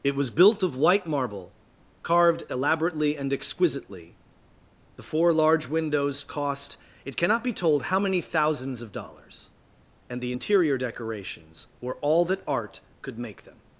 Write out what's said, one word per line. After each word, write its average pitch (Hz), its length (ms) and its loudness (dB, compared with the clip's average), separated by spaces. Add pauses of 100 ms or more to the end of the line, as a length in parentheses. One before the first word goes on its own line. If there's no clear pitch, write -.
It 139 120 0
was 135 160 0
built 185 320 6
of 151 120 -2
white 175 320 2
marble, 110 480 -4 (480)
carved 170 480 4
elaborately 147 680 0
and 139 160 0
exquisitely; 127 840 -2 (800)
the 120 60 -16
four 165 320 2
large 156 340 4
windows 147 560 -2
cost - 540 -4 (260)
it 139 140 -8
cannot 220 260 0
be 247 80 -2
told 147 320 2
how 185 160 0
many 190 220 0
thousands 135 580 -2
of 110 120 -12
dollars, - 580 -12 (580)
and 123 140 -6
the 123 100 -4
interior 147 480 2
decorations 110 920 -8 (120)
were 127 200 -6
all 160 260 2
that 185 200 -4
art 120 360 -4 (200)
could 117 160 -10
make 113 280 -10
them. - 160 -20 (180)